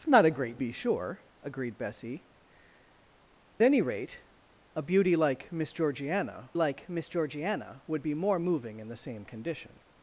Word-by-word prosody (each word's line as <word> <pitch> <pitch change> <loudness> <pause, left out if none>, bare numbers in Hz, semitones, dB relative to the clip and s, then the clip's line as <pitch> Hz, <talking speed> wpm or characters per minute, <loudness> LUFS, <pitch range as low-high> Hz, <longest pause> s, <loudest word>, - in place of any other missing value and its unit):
"Not 245 - +10
a 160 - +8
great 130 -6 -4
be 120 -2 -3
sure," - - -1 0.2
agreed 130 -6 -6
Bessie: 115 - -7 1.4
"any 270 +4 +8
rate, - - -4 0.5
a - - -1
beauty 185 -2 +5
like 150 -3 +2
Miss 160 -2 -3
Georgiana 145 -2 -1
like 155 -2 0
Miss 170 -3 -4
Georgiana 155 -1 -3
would 155 -2 -1
be 150 0 -1
more 190 +5 +2
moving 145 -11 -1
in 110 - -12
the 115 0 -10
same 115 -4 -9
condition." 125 +8 -8
150 Hz, 150 wpm, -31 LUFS, 125-170 Hz, 1.4 s, Not